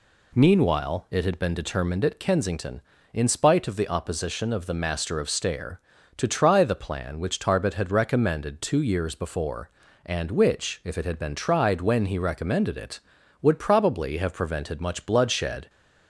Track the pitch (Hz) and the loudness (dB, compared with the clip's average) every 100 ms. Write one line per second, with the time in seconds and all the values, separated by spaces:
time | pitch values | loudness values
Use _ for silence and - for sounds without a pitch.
0 | _ _ _ 123 151 196 98 73 69 87 | _ _ _ 4 6 8 4 2 -2 -6
1 | - 92 90 90 90 85 82 98 87 90 | -2 -2 -2 -2 -2 -2 -2 -2 0 0
2 | 143 - - 180 92 82 69 64 _ _ | -2 -2 0 0 0 -4 -8 -12 _ _
3 | _ 107 120 - 151 180 - 101 101 85 | _ 0 0 4 4 4 0 -4 -2 -2
4 | - 82 87 - 113 110 87 85 82 76 | -2 -4 -4 -4 -2 -2 -2 -2 -2 -4
5 | - 80 73 - 98 69 64 90 _ _ | -4 -4 -4 -2 -2 -4 -10 -14 _ _
6 | _ - 120 - 156 196 143 92 - 71 | _ -6 -4 2 4 6 4 0 -4 -8
7 | 64 76 90 - - 95 101 104 92 104 | -6 -6 -4 -2 2 2 2 -2 0 0
8 | 117 127 107 78 76 73 - 143 143 90 | 2 2 2 0 -6 -8 -2 0 2 0
9 | 80 - - 92 78 58 - _ _ _ | -2 -6 -6 -4 -4 -6 -12 _ _ _
10 | - 87 82 135 220 78 - - 90 87 | -6 -4 -2 2 2 2 -6 -8 -8 -4
11 | 85 82 78 73 - 170 117 87 92 120 | -4 -4 -6 -4 0 2 2 2 2 2
12 | 98 92 90 78 82 147 202 - - - | 0 0 -2 -2 -2 0 0 -4 -10 -16
13 | _ _ _ _ 139 160 - 208 202 120 | _ _ _ _ 2 2 2 4 4 0
14 | 69 78 92 - 85 78 73 78 87 - | -4 -2 -2 -2 -4 -4 -6 -6 -6 -6
15 | - 113 123 - 64 60 - _ _ _ | 0 2 2 0 -4 -6 -12 _ _ _